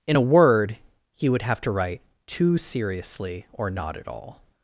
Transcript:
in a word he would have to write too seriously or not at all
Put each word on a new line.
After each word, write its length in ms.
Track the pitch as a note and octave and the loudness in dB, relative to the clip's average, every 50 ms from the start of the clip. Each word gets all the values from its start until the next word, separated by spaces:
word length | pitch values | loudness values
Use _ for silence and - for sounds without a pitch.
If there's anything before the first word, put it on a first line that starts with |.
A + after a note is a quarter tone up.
| _ | _
in 100 | - D3+ | 2 2
a 40 | C#3+ | 2
word 580 | B2 B2+ D3 F3 E3+ C#3 A#2 G#2+ G#2 G2+ G#2+ - - _ _ _ _ _ _ | 4 6 6 6 8 6 6 4 2 -2 -6 -12 -16 _ _ _ _ _ _
he 160 | _ D3+ C3+ | _ 0 0
would 120 | B2 A#2+ | 0 0
have 180 | G#2+ B2 A#2 - | 0 -2 -4 -2
to 100 | - A#2+ | -2 -4
write 300 | G2+ F#2+ F#2 F2+ F2+ - _ _ _ _ _ | -2 -2 -2 -4 -6 -10 _ _ _ _ _
too 320 | - - - F3 F3 F3 | -16 -4 0 2 2 2
seriously 880 | E3 - - - B2+ A2 G2 F#2 F2+ E2+ - - - G2+ F#2 F2+ F2+ - _ | 2 0 -2 -2 -2 -4 -4 -6 -8 -8 -12 -12 -10 -10 -10 -10 -12 -14 _
or 180 | - - A2 F#2+ | -8 -6 -6 -6
not 260 | F#2+ F#2 D#2+ D#2 - | -4 -6 -6 -8 -8
at 120 | - - | -10 -12
all 340 | - A#1+ A1+ - - B2 _ _ _ _ _ | -12 -14 -12 -14 -16 -20 _ _ _ _ _